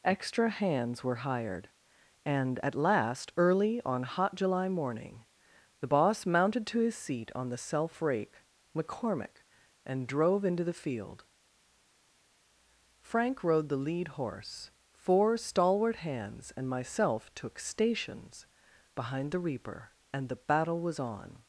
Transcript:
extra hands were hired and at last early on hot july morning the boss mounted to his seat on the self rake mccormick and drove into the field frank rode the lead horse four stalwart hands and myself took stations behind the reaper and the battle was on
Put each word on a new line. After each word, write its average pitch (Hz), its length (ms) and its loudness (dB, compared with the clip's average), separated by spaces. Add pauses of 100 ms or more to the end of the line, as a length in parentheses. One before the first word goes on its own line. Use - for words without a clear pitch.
extra 220 460 2
hands 135 540 0
were 123 180 0
hired 117 480 -4 (560)
and 131 380 0
at 139 200 0
last 143 540 2
early 196 480 4
on 127 160 0
hot 180 320 -2
july 185 340 0
morning 127 580 -4 (540)
the - 60 -4
boss 151 400 4
mounted 196 400 4
to - 140 0
his 226 160 2
seat 120 400 -6
on 127 140 -4
the 123 80 -6
self - 440 -4
rake 135 360 0 (380)
mccormick 160 680 -4 (400)
and 131 220 -4
drove 165 360 4
into 175 200 2
the 170 180 -4
field 110 440 -6 (1700)
frank 240 420 0
rode 160 260 2
the 135 160 0
lead 170 260 -2
horse - 600 -8 (220)
four 208 440 4
stalwart 208 600 2
hands 117 600 -6
and 131 120 -4
myself 127 680 -2
took - 240 -10
stations - 880 -4 (480)
behind 135 380 -4
the 175 120 -2
reaper 131 460 -6 (240)
and 135 140 -4
the - 140 -6
battle 160 380 2
was 170 200 -2
on 101 380 -6 (100)